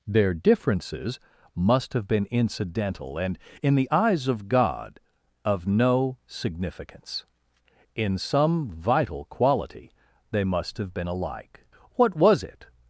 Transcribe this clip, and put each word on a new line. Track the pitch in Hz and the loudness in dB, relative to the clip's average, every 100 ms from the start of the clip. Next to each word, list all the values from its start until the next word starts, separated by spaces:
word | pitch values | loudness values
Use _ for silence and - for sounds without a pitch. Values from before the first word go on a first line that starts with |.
| - | 2
Their | 107 98 | 4 4
differences | 85 196 233 - 92 - 73 101 127 _ _ _ | 2 4 4 2 -2 -4 -8 -6 -8 _ _ _
must | - 95 127 - | 0 2 2 2
have | 123 101 | -6 0
been | 107 101 | -2 0
incidental | 120 113 - 95 92 101 - 67 73 | 0 0 -2 -6 -2 -4 -4 -8 -4
and | 92 90 - - | -4 -4 -12 -4
in | 143 | 0
the | 139 131 | 2 2
eyes | 160 226 175 127 | 0 2 0 -2
of | 117 101 | -4 0
God | 127 104 60 55 - _ _ _ _ | 2 2 -2 -12 -18 _ _ _ _
of | 104 101 90 | -4 -2 0
no | 104 127 127 131 127 _ | 2 4 2 -2 -6 _
significance. | - 110 82 87 - 73 - - - _ _ _ _ _ _ _ | -8 -6 -4 -8 -8 -18 -18 -14 -14 _ _ _ _ _ _ _
In | - 107 95 | -4 -2 -2
some | - 139 156 170 135 | 0 2 2 0 -4
vital | 80 87 139 117 71 73 | -6 0 0 0 -6 -12
quality | - 127 131 69 - - _ _ _ _ | 0 2 2 -4 -12 -20 _ _ _ _
they | 107 | -2
must | 95 87 - - | 0 -2 -4 -8
have | 98 | -8
been | 90 87 | -6 -6
alike. | 90 87 57 - - _ _ - | -4 -6 -8 -14 -20 _ _ -14
What | - 240 160 | 2 2 6
was | 185 180 | 4 4
it? | - - - _ | 0 -16 -20 _